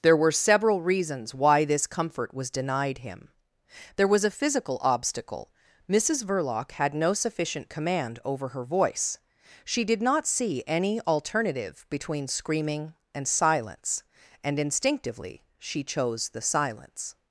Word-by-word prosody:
There 165 0 +9
were 160 +1 +5
several 210 +4 +5
reasons 160 -10 -1
why 145 +2 +6
this 150 -1 +2
comfort 165 -1 -5
was 130 -1 -5
denied 135 +1 -2
him. - - -14 0.7
There 195 - +6
was 205 +1 +5
a 210 -2 +2
physical 260 - -1
obstacle: 125 -2 -1 0.4
Missus 220 - +3
Verloc 190 - -2
had 140 0 -1
no 165 +4 +2
sufficient 210 -6 -2
command 155 -7 -3
over 135 0 -4
her 130 0 -8
voice. 180 +10 0 0.4
She 240 - 0
did 225 0 +1
not 290 +5 +3
see 245 -7 0
any 190 +8 0
alternative 165 - -1
between 145 -1 -5
screaming 155 +2 -3 0.2
and 140 -2 -6
silence, 160 -6 +2 0.4
and 145 0 -2
instinctively 250 - -1 0.2
she 150 - -5
chose 120 -5 -2
the 110 - -11
silence. 130 -2 -2
155 Hz, 140 wpm, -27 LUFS, 140-195 Hz, 0.7 s, There